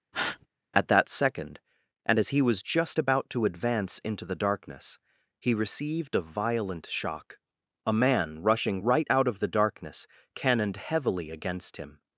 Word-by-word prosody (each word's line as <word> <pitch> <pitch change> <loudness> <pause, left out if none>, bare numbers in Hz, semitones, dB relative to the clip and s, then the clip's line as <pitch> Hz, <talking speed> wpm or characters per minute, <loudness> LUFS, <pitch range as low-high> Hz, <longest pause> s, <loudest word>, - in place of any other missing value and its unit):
At - - +4
that - - +7
second, - - 0 0.4
and 115 -1 +4
as 105 - +4
he 140 +1 +3
was 120 -7 +3
just 165 +8 0
about 135 -3 +2
to 120 -3 -1
advance 105 +1 0
into 110 -1 -6
the 95 - -4
darkness, 100 -1 -3 0.4
he 120 - +1
received 145 +8 -2
a - - +4
violent 100 +1 -3
shock. - - -5 0.5
A 110 - +1
man 110 -10 +2
rushing 105 -2 +2
right 125 +8 +2
out 135 -1 +4
of 110 -5 -1
the - - 0
darkness 105 -1 -1 0.3
cannoned 110 -6 +1
heavily 100 - -2
against 90 +2 -4
him. - - -13
110 Hz, 155 wpm, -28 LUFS, 95-130 Hz, 0.5 s, that